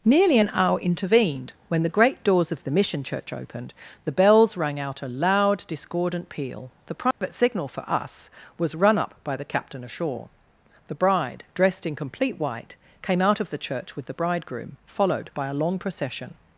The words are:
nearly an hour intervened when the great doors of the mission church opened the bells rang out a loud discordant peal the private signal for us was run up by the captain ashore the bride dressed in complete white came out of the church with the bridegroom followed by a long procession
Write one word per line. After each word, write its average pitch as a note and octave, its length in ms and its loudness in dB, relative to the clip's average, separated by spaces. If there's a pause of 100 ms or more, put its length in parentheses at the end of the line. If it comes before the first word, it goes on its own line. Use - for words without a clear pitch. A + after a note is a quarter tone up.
nearly D4 360 6
an G#3 160 4
hour F3+ 260 2
intervened F3 720 0 (160)
when E3 140 2
the E3 120 0
great A#3 300 2
doors F3+ 260 4
of D#3+ 140 -6
the C#3 60 -4
mission C#3+ 340 0
church - 300 -8
opened B2+ 400 -10 (320)
the D#3 60 -2
bells G#3+ 440 6
rang D3 240 -2
out C#3 220 -8
a C3+ 60 -6
loud G3 600 0
discordant F3 640 -4
peal B2 400 -8 (160)
the - 80 -8
private - 400 -4
signal G#3+ 340 0
for - 140 -10
us - 480 -6 (260)
was E3 180 -2
run G3+ 220 4
up D3 280 -4
by C#3 120 -2
the C#3+ 80 -8
captain - 400 -6
ashore B2 460 -6 (580)
the D3+ 60 -6
bride F3 580 0
dressed F#3 320 2
in D3+ 120 -4
complete F#3+ 420 -4
white B2+ 380 -6 (260)
came F#3 180 0
out G3+ 200 2
of F#3+ 100 -4
the D3 80 -6
church - 380 -6
with C#3+ 80 -10
the E3+ 80 -10
bridegroom E3 640 -6 (100)
followed F3+ 480 0
by C#3 140 -4
a C#3+ 100 -4
long F3 200 -2
procession C#3+ 560 -6 (240)